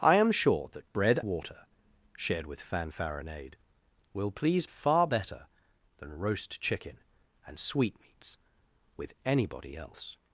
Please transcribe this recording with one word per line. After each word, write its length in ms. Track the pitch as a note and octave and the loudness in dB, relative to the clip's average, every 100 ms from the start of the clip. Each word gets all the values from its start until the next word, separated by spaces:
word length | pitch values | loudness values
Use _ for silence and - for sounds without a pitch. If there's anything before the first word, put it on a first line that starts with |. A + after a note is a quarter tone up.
I 120 | - | 8
am 160 | G3 A3+ | 8 6
sure 360 | G#3+ C#3 E2 C2+ | 4 4 2 -2
that 200 | D2+ _ | -14 _
bread 260 | G#2 G2+ B2 | 2 4 4
water 460 | G#2+ E2+ - - - _ _ _ _ - | 2 -4 -6 -16 -20 _ _ _ _ -10
shared 300 | - E2+ D2+ | -4 -4 -4
with 140 | C#2+ | -12
Fanfaronade 920 | - F2+ E2 - E2 D2 D#2 D#2 C2+ - _ _ _ _ _ | -6 -4 -4 -6 -6 -4 -8 -10 -14 -18 _ _ _ _ _
will 200 | G2+ G#2 | -6 -6
please 360 | - D3+ F3+ | -2 0 0
far 420 | - - C#3+ D#3+ | -2 -2 2 4
better 440 | E3+ A#2 - - - _ _ _ _ _ | 4 0 -2 -12 -16 _ _ _ _ _
than 200 | D2 D2+ | -14 -4
roast 440 | G2+ G2+ - - | -2 -2 -4 -6
chicken 340 | - G2+ - - _ _ _ _ - | -4 -4 -6 -18 _ _ _ _ -14
and 120 | D2 | -6
sweetmeats 760 | - C#3+ A#2 - _ _ - - _ _ _ _ _ - | -2 2 0 0 _ _ -16 -16 _ _ _ _ _ -12
with 160 | D2 - B2+ | -12 -6 0
anybody 500 | C#3 F#2+ B1+ C2 D2 | 2 0 -6 -12 -12
else. 400 | C#2+ - - - _ | -14 -14 -16 -16 _